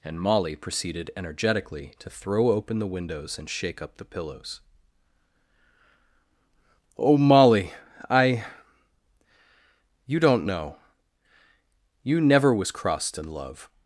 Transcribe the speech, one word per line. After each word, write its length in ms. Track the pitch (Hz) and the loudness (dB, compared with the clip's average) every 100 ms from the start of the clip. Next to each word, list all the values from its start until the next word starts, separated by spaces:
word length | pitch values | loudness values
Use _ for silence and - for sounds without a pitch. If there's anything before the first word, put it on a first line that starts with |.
And 160 | 78 82 | -10 -6
Molly 360 | 95 107 85 | 0 0 0
proceeded 560 | 76 - - 90 82 80 | -8 -8 -8 -8 -10 -10
energetically 760 | - 87 78 110 107 - 76 69 _ | -10 -12 -4 -2 -2 -6 -14 -16 _
to 100 | - | -18
throw 420 | - 95 104 120 | -14 -4 0 0
open 280 | 107 - 110 | 0 -2 -6
the 80 | 104 | -4
windows 500 | 90 85 78 80 - | -6 -8 -10 -10 -12
and 120 | 78 | -10
shake 320 | - 90 - | -8 -8 -8
up 160 | 76 - | -14 -16
the 80 | |
pillows. 560 | - - 78 69 - - _ _ _ _ _ _ _ _ _ _ _ _ _ _ _ _ _ _ _ _ _ _ _ - | -14 -10 -10 -12 -16 -16 _ _ _ _ _ _ _ _ _ _ _ _ _ _ _ _ _ _ _ _ _ _ _ -2
Oh 200 | - 147 | 2 4
Molly 540 | 143 139 131 110 90 - - - - | 8 8 8 6 0 -12 -20 -20 0
I 340 | 127 127 120 - - _ _ _ _ _ _ _ _ _ _ _ _ _ _ | 2 2 0 -6 -18 _ _ _ _ _ _ _ _ _ _ _ _ _ _
You 140 | - 156 | -6 2
don't 300 | 156 120 80 | 4 4 0
know. 300 | 87 76 - _ _ _ _ _ _ _ _ _ _ _ _ | -4 -6 -12 _ _ _ _ _ _ _ _ _ _ _ _
You 180 | 123 165 | -2 2
never 340 | 147 139 139 | 6 6 6
was 160 | 110 92 | 2 -2
crossed 480 | - 92 78 - - | -4 -4 -2 -6 -8
in 140 | 80 | -12
love 380 | 76 67 - - _ | -10 -12 -14 -20 _